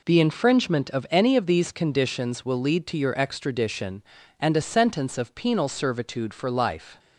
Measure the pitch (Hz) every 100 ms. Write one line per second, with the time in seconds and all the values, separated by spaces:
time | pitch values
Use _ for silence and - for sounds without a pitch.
0 | - 170 156 - 240 254 - 151 131 135
1 | - 170 233 262 175 175 170 - 165 135
2 | 131 - 123 120 123 127 135 175 - 160
3 | 135 123 135 - 147 120 110 - 98 95
4 | _ - - _ 151 156 - 226 233 165
5 | 135 - 120 - 240 226 139 - 139 120
6 | 113 123 113 - 131 123 117 80 - -
7 | _